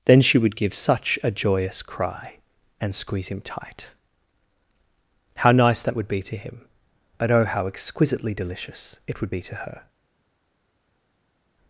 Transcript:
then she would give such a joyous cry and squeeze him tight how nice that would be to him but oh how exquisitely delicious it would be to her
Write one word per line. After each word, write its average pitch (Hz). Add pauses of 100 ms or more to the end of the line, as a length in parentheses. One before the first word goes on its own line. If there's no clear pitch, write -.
then 131
she -
would 110
give 101
such -
a 123
joyous 95
cry - (420)
and 98
squeeze 98
him 95
tight - (1400)
how 123
nice 120
that -
would 107
be 98
to -
him - (520)
but 117
oh 117
how 98
exquisitely -
delicious -
it -
would 98
be 92
to -
her - (1900)